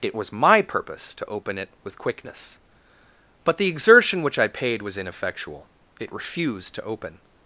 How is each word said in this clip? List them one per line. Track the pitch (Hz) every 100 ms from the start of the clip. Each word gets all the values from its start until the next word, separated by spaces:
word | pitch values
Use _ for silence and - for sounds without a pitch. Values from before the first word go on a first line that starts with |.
It | 107
was | 110 101
my | 107 156 214
purpose | - - - 78 -
to | -
open | - 104 101 98
it | 92 -
with | 98 -
quickness; | - - - - - - _ _ _ - _ _ _ _
but | - 165
the | 196
exertion | 156 214 240 - 185
which | 147 -
I | 107
paid | - 127 113
was | 104 98
ineffectual. | 92 - 92 - - 73 - _ _ _
It | -
refused | - - 175 160 101 -
to | -
open. | 104 110 82 85 _ _